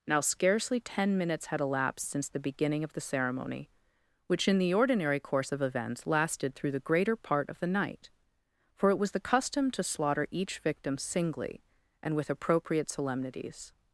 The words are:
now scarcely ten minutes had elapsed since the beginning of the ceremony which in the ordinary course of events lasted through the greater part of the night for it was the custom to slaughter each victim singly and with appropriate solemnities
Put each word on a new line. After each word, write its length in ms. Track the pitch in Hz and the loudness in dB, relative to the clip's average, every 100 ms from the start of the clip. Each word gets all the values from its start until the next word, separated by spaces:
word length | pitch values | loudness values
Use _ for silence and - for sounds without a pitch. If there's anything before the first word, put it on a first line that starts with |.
| - | 2
now 120 | 151 | 2
scarcely 600 | - - 185 214 - 247 | 2 2 4 4 0 -4
ten 380 | - - 196 190 | -2 0 2 2
minutes 300 | 170 160 - | 0 -2 -4
had 140 | 156 | -2
elapsed 480 | 139 135 135 - - | 0 0 0 -2 -4
since 180 | 147 139 | -4 -4
the 100 | 143 | -4
beginning 440 | 139 135 147 151 | -6 -2 0 0
of 100 | 156 | -4
the 80 | - | -8
ceremony 680 | - 135 127 127 131 127 147 _ _ _ _ _ - | -4 -2 0 -2 -6 -8 -12 _ _ _ _ _ -2
which 200 | 175 - | 0 4
in 100 | 196 | 4
the 160 | 180 | 4
ordinary 460 | 190 254 233 151 143 | 4 4 2 2 0
course 320 | - 135 135 | 0 -2 0
of 100 | 143 | -2
events 460 | 135 127 117 120 - | 0 -2 -4 -6 0
lasted 480 | 156 160 - 139 | 2 2 -2 -4
through 160 | - 147 | -2 -2
the 80 | 135 | -2
greater 360 | - 165 196 | 0 2 2
part 340 | 226 - 147 - | -2 0 0 0
of 100 | - | -4
the 80 | 175 | -2
night 420 | 196 151 - - _ _ _ _ _ _ | 0 -2 -6 -18 _ _ _ _ _ _
for 160 | _ 196 | _ 4
it 100 | 185 | 4
was 120 | 202 | 0
the 100 | 190 | -2
custom 500 | - 254 - 294 269 | 2 2 2 0 0
to 120 | - | -2
slaughter 440 | 185 - 147 143 147 | -4 0 0 0 -2
each 280 | 165 190 - | -2 -4 -2
victim 360 | 160 147 143 139 | -2 -2 -4 -4
singly 640 | - 185 170 135 95 - _ _ _ _ | -2 -2 -2 -2 -8 -8 _ _ _ _
and 140 | 156 151 | -2 -2
with 140 | 143 | -2
appropriate 600 | 143 - 165 - 160 143 | -4 2 2 2 -2 -2
solemnities 840 | - 139 127 131 - - - - _ _ | -4 -2 -2 -6 -8 -10 -12 -20 _ _